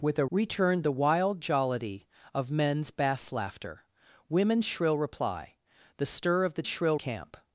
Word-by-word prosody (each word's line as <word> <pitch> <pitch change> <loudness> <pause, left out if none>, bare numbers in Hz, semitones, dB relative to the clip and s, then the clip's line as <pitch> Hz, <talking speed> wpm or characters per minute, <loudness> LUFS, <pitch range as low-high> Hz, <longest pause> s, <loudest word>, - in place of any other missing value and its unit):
With 150 0 0
a 145 - +4
returned 185 -4 +2
the 150 - +3
wild 165 +7 +2
jollity 125 -9 -1 0.3
of 135 +1 -3
men's 150 0 +1
bass 135 -3 -1
laughter, 100 -5 -7 0.5
women's 210 +7 +3
shrill 165 -8 +1
reply, 150 -1 -4 0.4
the 140 - -2
stir 180 +1 +1
of 170 -5 -1
the 165 - -3
shrill 160 -3 +1
camp. 125 -6 -7
150 Hz, 150 wpm, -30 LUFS, 135-175 Hz, 0.5 s, a